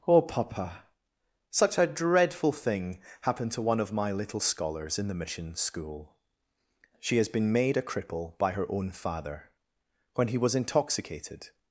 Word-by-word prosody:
Oh, 170 -2 +9
papa, 165 - -5 0.7
such 210 -1 +4
a 175 - +7
dreadful 170 -1 +3
thing 95 -7 -3 0.2
happened 120 -2 -1
to 120 - -2
one 115 0 +2
of 105 -2 -2
my 105 -1 -1
little 105 +2 -4
scholars 80 -5 0
in 100 0 -3
the 100 - -4
mission 85 -1 -7
school! 75 -3 -3 0.8
She 120 - +1
has 110 -1 +3
been 110 -1 +1
made 125 +4 +3
a 130 - +1
cripple 85 -7 -6
by 95 -2 +2
her 95 +1 -3
own 95 -1 -3
father, 80 -4 -7 0.6
when 125 -1 +2
he 125 +3 -2
was 125 +1 +2
intoxicated. 130 -3 -1
105 Hz, 160 wpm, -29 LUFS, 90-130 Hz, 0.8 s, Oh